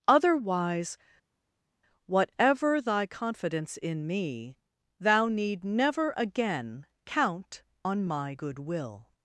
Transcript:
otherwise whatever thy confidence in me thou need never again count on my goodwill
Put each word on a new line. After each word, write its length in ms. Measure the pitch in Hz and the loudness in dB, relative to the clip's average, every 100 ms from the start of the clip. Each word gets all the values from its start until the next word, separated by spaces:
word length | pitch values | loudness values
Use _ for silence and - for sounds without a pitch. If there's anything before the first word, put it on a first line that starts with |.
| - | 8
otherwise 880 | 285 349 320 202 180 175 170 170 - _ _ _ _ _ _ _ _ _ _ - | 6 6 2 2 0 0 -2 -4 -10 _ _ _ _ _ _ _ _ _ _ 0
whatever 760 | 190 190 - 247 269 302 302 | 2 2 4 4 4 2 2
thy 260 | 233 208 202 | 0 0 -2
confidence 720 | - 226 220 175 160 156 - | -4 -6 -4 -4 -4 -6 -8
in 300 | 165 156 156 | -6 -4 -2
me 500 | 196 170 120 117 - _ _ _ _ | -2 -4 -6 -12 -18 _ _ _ _
thou 300 | 190 214 226 | 2 4 2
need 360 | 214 208 202 | 0 -2 -4
never 500 | 196 220 285 302 311 - | -2 2 2 2 -2 -2
again 720 | 220 - 226 156 117 120 - _ | -4 -2 -2 -2 -6 -12 -16 _
count 580 | - 302 240 175 - - _ _ | -6 0 0 -2 -12 -20 _ _
on 200 | 185 202 | -4 -2
my 320 | 190 147 139 | 0 -2 -4
goodwill 760 | 139 151 135 143 170 127 104 110 _ | -6 -8 -8 -6 -6 -6 -12 -20 _